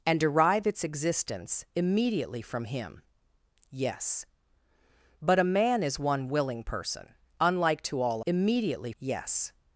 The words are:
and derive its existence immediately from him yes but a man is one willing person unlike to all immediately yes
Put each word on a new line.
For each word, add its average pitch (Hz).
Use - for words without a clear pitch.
and 165
derive 160
its 208
existence 147
immediately 180
from 117
him 104
yes -
but 180
a 185
man 208
is 143
one 139
willing 131
person -
unlike 170
to 135
all 117
immediately 180
yes -